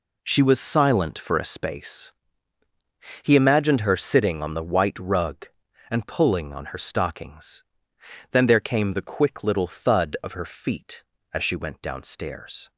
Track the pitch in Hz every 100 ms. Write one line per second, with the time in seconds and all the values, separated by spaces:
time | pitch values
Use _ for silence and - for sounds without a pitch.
0 | _ _ - - 131 131 - 156 139 113
1 | 80 - - 82 76 - 82 71 - -
2 | - _ _ _ _ _ _ _ _ _
3 | - - - 143 135 147 147 135 104 92
4 | - 139 101 78 76 80 82 90 101 -
5 | 92 95 82 67 - _ _ _ _ 117
6 | - - 151 90 73 69 73 - - 110
7 | 90 - 67 76 - - _ _ _ _
8 | - - - 127 123 113 - 117 101 95
9 | - - 147 - 104 101 90 - - 104
10 | 80 - - - 85 - - 101 - -
11 | _ _ _ 80 - 85 78 - - 67
12 | - - 80 65 - - -